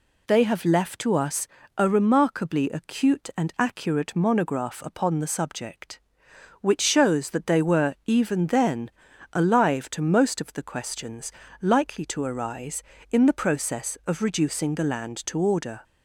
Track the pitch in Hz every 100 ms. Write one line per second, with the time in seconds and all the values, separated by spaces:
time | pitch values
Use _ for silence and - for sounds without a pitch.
0 | _ _ - 214 220 208 175 170 185 -
1 | 240 170 143 - - _ - - 190 208
2 | 208 269 285 - 175 151 135 160 - -
3 | 269 277 - - 165 - 240 - 185 151
4 | 143 175 202 226 175 135 123 - - -
5 | 185 156 151 - 160 - 117 - - -
6 | _ _ _ - - _ 196 202 - 302
7 | 262 151 135 160 - 165 160 170 143 -
8 | - 226 226 190 175 254 233 120 117 _
9 | _ - - 175 170 233 190 135 - -
10 | 156 202 262 - - - - 127 - -
11 | 117 113 - - - - 185 247 294 -
12 | 160 151 135 123 117 123 131 - _ -
13 | - 233 262 - 196 147 - 117 - -
14 | - 165 220 170 151 - 151 151 156 120
15 | 117 117 - 156 190 185 123 110 - _